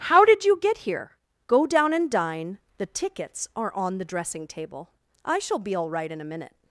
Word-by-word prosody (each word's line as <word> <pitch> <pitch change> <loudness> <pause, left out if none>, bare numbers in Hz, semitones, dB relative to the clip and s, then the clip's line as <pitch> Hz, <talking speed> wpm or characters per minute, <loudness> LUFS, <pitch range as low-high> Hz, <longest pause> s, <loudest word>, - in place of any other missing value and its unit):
How 360 +6 +9
did 430 -2 +7
you 405 0 +5
get 425 +4 +1
here? - - -6 0.3
Go 255 +6 +4
down 310 -2 +4
and 330 0 +1
dine 165 - -2 0.2
the 195 - -4
tickets 380 +1 -6
are 220 -2 -3
on 190 -1 -3
the 185 - -6
dressing 170 -2 -6
table. 160 0 -13 0.3
I 320 - 0
shall 410 +2 -2
be 200 -2 -5
all 165 -2 -3
right 160 -1 -5
in 160 - -9
a 150 - -11
minute." 160 +1 -11
195 Hz, 215 wpm, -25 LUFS, -, 0.3 s, How